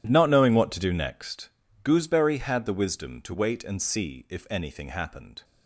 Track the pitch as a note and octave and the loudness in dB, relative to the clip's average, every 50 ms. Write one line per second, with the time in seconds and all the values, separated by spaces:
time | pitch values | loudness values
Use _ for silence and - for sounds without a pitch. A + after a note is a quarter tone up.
0 | - A2 B2+ D#3+ E3 D3 C#3+ C#3 C3+ B2 A2+ A2+ A2 - - F2+ F#2 F#2 F2 E2+ | 0 4 6 6 6 6 6 6 6 8 6 4 4 2 -2 -4 -2 -2 0 -2
1 | D2 C2 - _ - - - - - _ _ _ _ _ _ _ _ C3+ D#3 E3+ | -4 -6 -8 _ -16 -16 -14 -16 -18 _ _ _ _ _ _ _ _ 2 2 2
2 | D#3+ D#3+ E3+ D#3+ D3+ D#3 D3+ C3 - C#3 B2+ B2 A2+ G#2+ G2 F#2+ G2+ F#2 - - | 2 2 2 2 2 2 0 -2 -4 -2 -4 -2 -2 -2 -2 0 -2 -2 -2 -8
3 | D#2 C2+ B1 A#1+ - - - F2 G#2+ A2 A#2+ A2+ - - G2 F#2 - - - A2 | -10 -12 -12 -14 -12 -10 -4 -2 -2 -2 -2 -4 -6 -8 -6 -4 -4 -4 -4 -4
4 | F#2+ D2 C2+ B1+ - _ F#2 F2+ - - A2 F#2 E2 C#2+ - - D2 C#2 C#2 F2+ | -4 -6 -8 -14 -14 _ -14 -14 -10 -6 -6 -6 -6 -6 -10 -12 -14 -10 -8 -8
5 | E2 - - - - G1+ - - _ _ _ _ _ | -8 -8 -12 -18 -20 -20 -20 -20 _ _ _ _ _